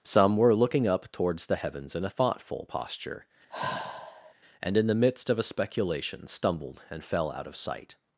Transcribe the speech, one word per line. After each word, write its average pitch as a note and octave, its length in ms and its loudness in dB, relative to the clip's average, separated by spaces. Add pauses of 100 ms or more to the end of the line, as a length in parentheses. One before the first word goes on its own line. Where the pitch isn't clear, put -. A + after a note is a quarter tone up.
Some G2+ 320 6
were A2+ 200 8
looking A#2+ 320 2
up F#2 240 0
towards F2 340 -2
the F#2 120 -2
Heavens C#2 380 -8
in E2+ 80 -2
a F#2+ 60 -4
thoughtful - 600 -4
Posture, - 580 -8 (1400)
and G2 140 0
in A2 100 6
the A2 80 2
midst B2 340 2
of A2+ 120 2
a - 40 -2
Speculation - 840 -4
stumbled D2+ 600 -4
and D#2 140 -10
fell D#2+ 300 -2
out C#2 160 -10
of C#2+ 80 -14
Sight. - 400 -8 (220)